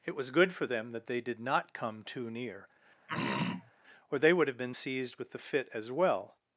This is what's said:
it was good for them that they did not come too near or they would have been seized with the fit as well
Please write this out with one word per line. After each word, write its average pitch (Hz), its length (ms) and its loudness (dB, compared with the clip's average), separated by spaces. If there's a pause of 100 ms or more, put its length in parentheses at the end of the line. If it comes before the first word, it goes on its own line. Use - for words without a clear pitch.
it 165 120 -6
was 131 160 -6
good 175 220 6
for 151 120 -2
them 120 280 -2
that 117 140 -6
they 123 140 0
did 120 200 -4
not 139 340 0
come 110 300 -6
too 117 260 -6
near 113 380 -8 (1400)
or 147 80 0
they 156 140 8
would 160 160 4
have 123 80 -6
been 123 180 -4
seized 131 460 -4
with 120 140 -10
the 123 60 -10
fit 131 360 -2
as 113 180 -6
well 131 460 2 (200)